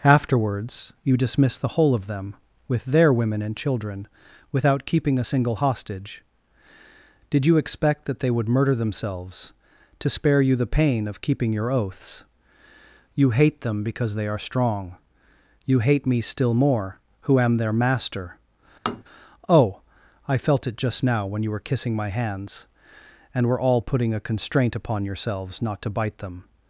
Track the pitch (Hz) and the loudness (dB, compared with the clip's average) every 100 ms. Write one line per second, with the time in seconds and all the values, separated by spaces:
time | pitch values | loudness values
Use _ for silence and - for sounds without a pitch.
0 | 143 147 - 127 107 101 117 - - _ | 6 4 4 0 0 -4 -6 -10 -14 _
1 | 139 127 131 - 135 - 127 - 156 120 | 0 0 2 2 2 2 -4 2 2 2
2 | 98 101 98 - _ _ - 123 131 151 | -2 -8 -8 -14 _ _ -4 -4 2 4
3 | 165 120 113 107 107 110 147 123 107 98 | 6 4 2 -2 -4 -4 -4 -4 -4 -10
4 | 101 _ - - _ 135 143 139 - 160 | -12 _ -20 -20 _ 0 2 0 0 0
5 | 147 131 120 135 120 107 139 123 - 95 | 2 0 0 0 0 0 0 -2 -8 -12
6 | 101 - _ _ _ _ _ - - - | -12 -18 _ _ _ _ _ -20 -20 -20
7 | _ _ _ 147 139 160 - - 151 147 | _ _ _ 0 4 2 0 -2 0 0
8 | - 123 127 117 110 123 139 123 110 - | -6 -4 -2 0 2 2 2 0 -2 -2
9 | 107 90 92 - - _ _ _ _ _ | -6 -8 -10 -14 -16 _ _ _ _ _
10 | 143 - 147 143 135 127 120 - 156 117 | -4 0 2 4 4 2 2 2 2 2
11 | 104 101 - 139 117 107 113 131 98 - | -4 -6 -4 0 0 0 0 -2 -2 -6
12 | - - - _ _ _ - - - _ | -12 -12 -16 _ _ _ -20 -20 -20 _
13 | _ - 135 113 151 - 120 104 107 - | _ 0 2 4 2 2 -4 -4 -4 -4
14 | 117 107 104 104 - 131 123 101 90 90 | -4 -2 -4 -4 -4 0 0 -2 -8 -16
15 | _ _ _ _ _ _ - 131 113 143 | _ _ _ _ _ _ 0 2 2 2
16 | 131 123 - - 123 117 143 120 95 - | 2 -2 -2 -2 2 4 2 2 -2 -10
17 | _ _ - 135 120 117 110 110 123 123 | _ _ 2 4 4 2 0 0 0 0
18 | - 98 90 - _ _ _ _ - - | -4 -8 -10 -16 _ _ _ _ -8 -8
19 | - - - _ - 165 110 - _ _ | -18 -20 -20 _ 4 6 6 0 _ _
20 | _ _ - 135 - 139 127 110 127 - | _ _ -4 -2 2 0 -2 -4 -4 0
21 | 127 113 98 104 110 104 - 131 127 110 | 0 0 -2 -4 -4 -6 -4 -4 -2 -2
22 | 104 104 117 95 101 - - _ _ - | -2 -2 -4 -6 -10 -14 -18 _ _ -20
23 | - _ _ 127 120 123 127 123 - 131 | -20 _ _ -2 0 2 2 0 0 -2
24 | 117 110 - 110 - 143 123 107 - 107 | 0 -2 -4 -4 0 0 0 -2 -6 -4
25 | 101 98 - 98 92 - 113 101 113 104 | -4 -6 -6 -6 -8 -6 -6 -4 -6 -4
26 | 107 - 95 90 - _ | -4 -6 -12 -12 -20 _